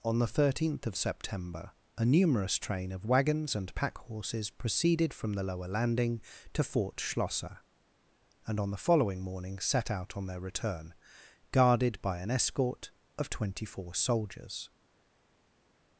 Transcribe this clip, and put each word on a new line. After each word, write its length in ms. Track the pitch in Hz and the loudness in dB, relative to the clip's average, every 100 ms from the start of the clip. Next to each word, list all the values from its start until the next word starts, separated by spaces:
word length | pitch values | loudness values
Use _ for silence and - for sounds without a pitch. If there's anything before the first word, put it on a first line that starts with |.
On 140 | 117 117 | 2 2
the 80 | |
thirteenth 600 | 120 - 143 - 160 139 113 | 2 4 2 4 0 0 -4
of 80 | |
September, 760 | - 110 - - 98 87 87 87 _ _ | -2 -2 -4 -6 -4 -4 -8 -10 _ _
a 120 | - 117 | 0 4
numerous 500 | 156 185 117 92 - | 6 6 4 2 -2
train 340 | - 95 92 | -2 -4 -4
of 140 | 92 | -6
wagons 500 | 107 127 139 151 151 | 2 4 4 0 -2
and 200 | 107 92 | -4 -4
pack 240 | - 139 - | -4 -4 -6
horses 500 | - 110 - 113 107 | -10 -8 -4 -4 -6
proceeded 640 | _ 117 - 175 160 165 | _ -2 2 2 4 2
from 200 | - 110 | 0 -2
the 100 | 101 | -2
lower 240 | 95 92 90 | -2 -4 -2
landing 560 | 104 120 117 120 117 - - - | 0 2 2 2 -2 -8 -18 -6
to 100 | - | -2
Fort 360 | 143 127 98 - | 0 0 0 -4
Schlosser; 640 | - - 95 - 85 - _ _ _ _ _ _ _ _ - | -4 0 0 -2 -6 -12 _ _ _ _ _ _ _ _ -4
and 120 | 104 | -2
on 120 | 101 | 0
the 120 | 101 | 0
following 380 | - 165 107 92 | 4 4 4 0
morning 380 | 92 92 92 95 | -6 -6 -8 -6
set 320 | - 131 - | 0 0 0
out 260 | 98 92 101 | -4 -4 -6
on 80 | |
their 160 | 95 92 | -6 -6
return, 540 | 92 - 113 85 80 - - - - _ _ | -6 -4 -4 -4 -10 -18 -20 -20 -20 _ _
guarded 500 | 131 127 117 123 107 | 6 6 6 2 0
by 160 | 98 87 | -4 -2
an 140 | 95 | -2
escort 580 | 127 - - 127 - - _ _ - | 0 0 0 0 -2 -14 _ _ -8
of 100 | 143 | -6
twenty 360 | - 101 - | -2 -2 -4
four 280 | 110 - 87 | -8 -8 -6
soldiers. 800 | - - 117 104 - - - - _ _ _ _ _ _ _ _ _ _ _ _ | -4 0 0 -2 -8 -10 -12 -12 _ _ _ _ _ _ _ _ _ _ _ _